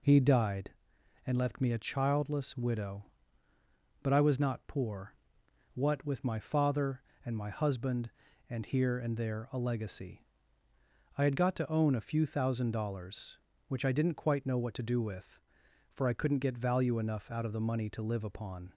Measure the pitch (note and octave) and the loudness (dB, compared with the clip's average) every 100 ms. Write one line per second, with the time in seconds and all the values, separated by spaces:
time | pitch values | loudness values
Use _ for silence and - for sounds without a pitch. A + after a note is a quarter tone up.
0 | - C#3+ C3 B2+ G#2+ G2 - _ _ _ | 6 6 8 4 2 -4 -8 _ _ _
1 | _ _ - B2+ B2+ - B2+ A#2 - C#3 | _ _ -2 0 0 2 0 0 -2 0
2 | C3+ C#3+ D3 D3 C3+ - A#2+ A2 G2+ G2+ | 2 2 0 -4 -4 -4 -2 -2 -4 -8
3 | - _ _ _ _ _ _ _ _ _ | -14 _ _ _ _ _ _ _ _ _
4 | C#3 C#3 D3 C3+ C#3 A#2+ - C#3+ A#2 G2 | 4 6 6 4 0 -2 -4 -2 -2 -4
5 | G2 _ _ _ _ _ _ - C#3+ D3 | -10 _ _ _ _ _ _ -2 0 0
6 | D3 C3+ B2+ A2 - D3 C#3+ C#3 C#3 C3 | -2 -2 -2 -2 0 2 2 2 -2 -4
7 | _ _ B2 A2+ G#2 - D3+ B2+ C3 B2 | _ _ -6 -4 -6 -2 0 0 -2 -2
8 | A#2 _ _ _ _ A#2 - C3 B2+ B2 | -4 _ _ _ _ -8 -2 0 2 0
9 | A#2 A2+ A2+ A2 A2+ C3 B2 A#2 G#2+ - | -2 -2 -2 -4 -6 -4 -2 -2 -6 -8
10 | F#2 F#2 _ _ _ _ _ _ _ _ | -12 -14 _ _ _ _ _ _ _ _
11 | _ - C#3+ C#3 F3+ - D3 D#3+ D#3 B2 | _ 0 0 4 0 0 0 4 4 4
12 | - D3+ D#3 D3 C3 B2 B2 A2 G#2 F#2+ | 0 0 0 0 0 0 0 0 -2 -6
13 | F2+ - - - _ _ _ C3 C3+ C3 | -10 -12 -16 -18 _ _ _ -2 0 2
14 | E3 D3+ - C#3+ C3+ B2+ A#2+ - A2+ B2 | 2 2 0 0 0 -2 -2 -4 0 0
15 | A2 F#2 - - _ _ _ _ _ - | 0 -6 -14 -20 _ _ _ _ _ -2
16 | C3 A#2 D3 C#3 C3+ B2 B2 B2+ B2+ A2+ | -2 0 0 0 -2 -2 0 2 2 2
17 | A2 G#2+ - A#2 A2+ A2 A2+ A2+ G#2+ - | 0 -4 -6 -6 -4 -2 -2 -2 -4 -4
18 | A2 A#2 G#2 - G#2 F#2 F2+ | -2 -2 -4 -8 -8 -8 -12